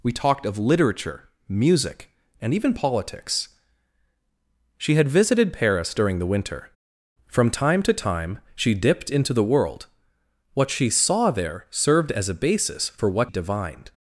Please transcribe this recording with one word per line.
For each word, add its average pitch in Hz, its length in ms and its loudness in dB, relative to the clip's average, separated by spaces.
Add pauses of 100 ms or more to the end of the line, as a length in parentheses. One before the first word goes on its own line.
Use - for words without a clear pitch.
We 123 80 0
talked 139 340 -2
of 98 120 -4
literature, 117 720 0 (180)
music, 123 600 0 (320)
and 113 120 -2
even 226 200 0
politics. - 760 -4 (1300)
She - 180 0
had 151 120 4
visited 214 460 2
Paris 98 400 0
during 98 260 2
the 87 60 0
winter; 98 460 -2 (560)
from 120 240 2
time 170 320 0
to 226 100 2
time, 87 460 -4 (160)
she - 180 0
dipped 104 360 0
into 139 240 0
the 117 100 4
world; 104 420 0 (680)
what 135 180 0
she 127 180 0
saw 214 400 2
there 90 400 -4
served 156 420 2
as 101 180 -2
a 95 40 -2
basis - 560 -2
for - 200 -2
what 113 220 0
divined. 92 680 -6 (200)